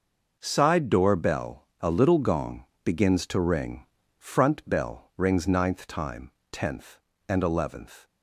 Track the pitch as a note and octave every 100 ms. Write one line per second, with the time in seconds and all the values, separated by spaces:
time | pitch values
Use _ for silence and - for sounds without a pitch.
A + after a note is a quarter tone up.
0 | _ _ _ _ - - D3 F3 B2+ F#2+
1 | F#2+ F#2+ F2 C#2+ A#1+ B1 _ _ F2 E2+
2 | C#3+ E3+ A2 D#2+ B1 B1 - _ - E2+
3 | G2 F2+ - - F2 E2 B1+ B1 - _
4 | _ _ - - C3+ D#3 - E2+ B1 A#1
5 | _ - F#2 F#2 F2 F2+ F2+ F#2 - -
6 | D2+ A#1+ C2+ _ _ - D#2+ C2 - -
7 | _ _ - F#2 F2+ E2 C#2+ B1 - -
8 | _ _